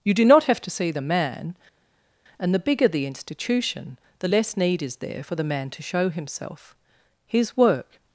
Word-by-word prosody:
You 205 Hz, -1 st, +2 dB
do 230 Hz, -, +5 dB
not 295 Hz, +5 st, +9 dB
have 245 Hz, -5 st, +2 dB
to 185 Hz, -, -9 dB
see 175 Hz, 0 st, -2 dB
the 150 Hz, -3 st, -5 dB
man, 165 Hz, +2 st, -2 dB, 0.8 s
and 180 Hz, -1 st, 0 dB
the 190 Hz, -, +2 dB
bigger 270 Hz, +4 st, +3 dB
the 150 Hz, -8 st, -3 dB
institution 155 Hz, -, -4 dB, 0.2 s
the 185 Hz, -, -2 dB
less 215 Hz, +3 st, +1 dB
need 180 Hz, -4 st, 0 dB
is 125 Hz, -3 st, -8 dB
there -, -, -9 dB
for 170 Hz, +5 st, -8 dB
the 160 Hz, -, -2 dB
man 140 Hz, -3 st, -4 dB
to 155 Hz, +4 st, -13 dB
show 180 Hz, +3 st, -1 dB
himself. 165 Hz, -5 st, -10 dB, 0.5 s
His 235 Hz, +1 st, -1 dB
work 250 Hz, -3 st, +2 dB
180 Hz, 190 wpm, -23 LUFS, 155-230 Hz, 0.8 s, not